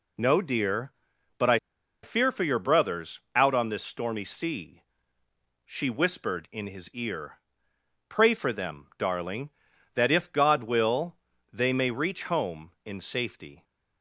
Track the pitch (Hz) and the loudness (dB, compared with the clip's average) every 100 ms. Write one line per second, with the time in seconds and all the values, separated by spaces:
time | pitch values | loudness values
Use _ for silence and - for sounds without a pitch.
0 | _ - 120 165 160 120 101 104 131 _ | _ -2 2 2 2 0 0 -2 -6 _
1 | _ _ _ _ 123 117 _ _ _ _ | _ _ _ _ 4 4 _ _ _ _
2 | - 220 262 247 165 120 95 160 101 85 | -6 0 0 0 0 0 4 4 4 -4
3 | 80 - _ 123 135 127 113 104 - - | -8 -16 _ 4 4 4 0 -4 -6 -6
4 | 117 110 98 - 165 131 82 - _ _ | -4 -4 -6 -6 -6 -6 -10 -20 _ _
5 | _ _ _ _ _ _ _ - 139 113 | _ _ _ _ _ _ _ -6 -4 0
6 | 175 - 110 87 78 110 101 95 87 120 | -2 0 -6 -6 -8 -10 -10 -10 -14 -8
7 | 117 85 73 - _ _ _ _ _ _ | -8 -6 -10 -18 _ _ _ _ _ _
8 | _ - 226 226 135 101 90 71 73 _ | _ 4 4 4 -2 -2 -6 -8 -20 _
9 | 98 90 87 107 143 _ _ _ _ - | -2 0 -2 -6 -10 _ _ _ _ 0
10 | 123 165 - 147 147 147 113 117 110 127 | 2 2 0 2 4 2 2 2 4 2
11 | 175 _ _ _ _ 101 127 131 127 120 | -2 _ _ _ _ -2 0 2 0 0
12 | 165 190 - 170 101 78 82 _ 107 98 | -4 -6 -2 -2 -2 -6 -14 _ -12 -10
13 | - 127 120 - 76 71 _ _ _ _ | -6 -6 -6 -8 -18 -18 _ _ _ _